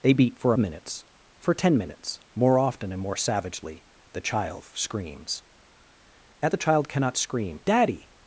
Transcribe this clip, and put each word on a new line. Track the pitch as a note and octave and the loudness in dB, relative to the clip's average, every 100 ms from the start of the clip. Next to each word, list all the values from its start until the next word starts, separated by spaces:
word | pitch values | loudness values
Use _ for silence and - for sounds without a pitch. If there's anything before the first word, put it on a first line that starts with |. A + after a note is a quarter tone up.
They | C3+ | 6
beat | C3+ B2 - | 6 4 4
for | B2+ | 2
a | A2+ | 2
minutes, | G2 D#2 - - - _ _ _ | 0 -4 -12 -14 -16 _ _ _
for | - | -2
ten | E3 F#3 C#3 | 2 4 2
minutes, | E2 - - - _ | 0 -10 -12 -12 _
more | G#2+ B2+ C3 | 2 4 4
often | C3 - G2 | 2 -2 -8
and | F#2+ | -6
more | F#2+ F#2+ | -6 -4
savagely. | - G#2 F2+ - D#2+ D#2 _ _ _ | -2 -2 -4 -10 -14 -14 _ _ _
The | F2+ | -8
child | - A2 F2 - - | -4 -4 -4 -8 -14
screams. | - - G#2+ E2+ C#2 D2+ - _ _ _ _ _ _ _ _ _ _ | -8 -6 -6 -8 -12 -10 -10 _ _ _ _ _ _ _ _ _ _
At | D#3 | -4
the | - | 0
child | - D#3 C#3+ | 2 2 2
cannot | C#3+ C3 - | -2 -2 -2
scream! | - B2 G2 D#2 - | -4 -4 -6 -6 0
daddy! | A3+ G#3 F#2 - _ | 2 2 -2 -14 _